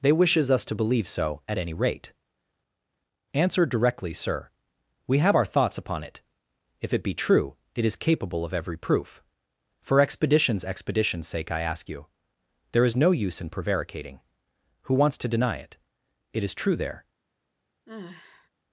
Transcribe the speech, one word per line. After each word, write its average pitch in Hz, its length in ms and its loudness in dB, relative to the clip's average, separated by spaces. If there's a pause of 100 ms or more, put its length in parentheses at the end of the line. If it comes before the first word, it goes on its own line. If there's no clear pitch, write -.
'They 143 100 4
wishes 160 380 4
us 131 160 2
to 113 100 -6
believe 110 320 0
so, 78 400 -2
at 107 100 -4
any 85 160 -4
rate.' 98 380 -4 (1200)
'Answer 175 320 2
directly, 110 460 0
sir. 78 380 -4 (560)
We 135 120 2
have 175 180 4
our 120 120 4
thoughts 123 320 0
upon 78 260 -6
it. - 180 -16 (580)
If - 140 -2
it 104 100 0
be 95 100 0
true, 82 420 2 (180)
it 113 120 0
is 110 100 2
capable 87 480 -2
of 85 100 -6
every 82 240 -4
proof. - 440 -2 (580)
For 139 200 4
expedition's 139 640 2
expedition's 95 640 -2
sake 80 220 -4
I 82 120 -2
ask 82 280 -4
you. 73 200 -10 (640)
There 120 140 6
is 117 100 2
no 156 160 4
use 104 280 0
in 85 100 -6
prevaricating.' 80 680 -4 (640)
'Who 131 120 0
wants 143 220 2
to 123 100 -4
deny 113 300 0
it? - 200 -18 (560)
It 104 100 -2
is 98 100 -2
true 190 220 -2
there!' 71 300 -8 (1700)